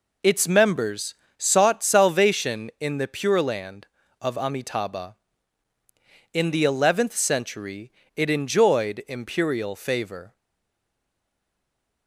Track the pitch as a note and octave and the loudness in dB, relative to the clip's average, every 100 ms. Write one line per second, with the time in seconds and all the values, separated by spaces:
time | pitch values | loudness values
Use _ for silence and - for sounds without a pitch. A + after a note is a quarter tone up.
0 | _ _ F#3+ G3+ E3 F#3+ G#3+ C#3+ A2 G2+ | _ _ 0 2 2 4 4 2 -4 -6
1 | - - _ _ - F#3+ G#3 A3 - G3+ | -12 -14 _ _ 2 4 4 2 2 4
2 | F#3+ D#3+ G3+ F#3 C3+ A2 A2 _ D3 C#3+ | 6 4 2 2 -4 -6 -10 _ -6 -4
3 | C3+ - G3+ G3 C#3 G#2+ F#2+ G2 - _ | -6 -2 0 2 0 -4 -8 -16 -20 _
4 | _ _ B2+ A#2 C3+ C#3 B2 A2+ G2+ F#2+ | _ _ -6 -4 -4 -6 -6 -6 -4 -8
5 | F2+ G#2+ _ _ _ _ _ _ _ _ | -12 _ _ _ _ _ _ _ _ _
6 | _ _ _ E3 E3 D#3 D3 C3+ C#3+ F3 | _ _ _ -2 -2 2 2 4 2 2
7 | A#3+ - - C3+ A#2 G#2+ G2+ G2 A2+ _ | -2 -2 -2 -2 -4 -10 -10 -12 -16 _
8 | _ - D3+ D3+ C#3 D3+ A3 C3 G#2+ G#2+ | _ -6 -2 -2 0 4 4 4 0 -6
9 | - B2 A#2 - E3 B2 G#2 G2 - B2 | -10 -12 -6 -2 -2 -2 -4 -8 -4 -4
10 | G2+ F#2 F#2 _ _ _ _ _ _ _ | -4 -12 -16 _ _ _ _ _ _ _
11 | _ _ _ _ _ _ _ _ _ _ | _ _ _ _ _ _ _ _ _ _